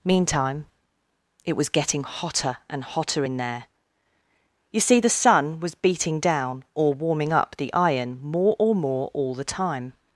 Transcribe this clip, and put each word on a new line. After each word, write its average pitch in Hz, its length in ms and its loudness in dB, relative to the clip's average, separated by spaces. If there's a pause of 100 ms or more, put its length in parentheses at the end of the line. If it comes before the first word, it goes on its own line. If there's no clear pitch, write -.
Meantime, 151 600 0 (800)
it 170 80 -2
was 143 160 0
getting 143 340 0
hotter - 540 -6 (120)
and 139 140 -8
hotter 156 400 -4
in 131 160 -2
there. 120 280 -6 (1040)
You 220 100 0
see, - 200 6
the - 100 2
sun 160 500 4
was 170 160 -6
beating 165 440 0
down 135 560 -2
or 151 180 2
warming 151 400 -2
up - 240 2
the 143 160 -4
iron 127 480 0
more 170 380 0
or 220 160 4
more 135 380 0
all 135 200 -2
the 131 120 -6
time. 135 480 -6 (220)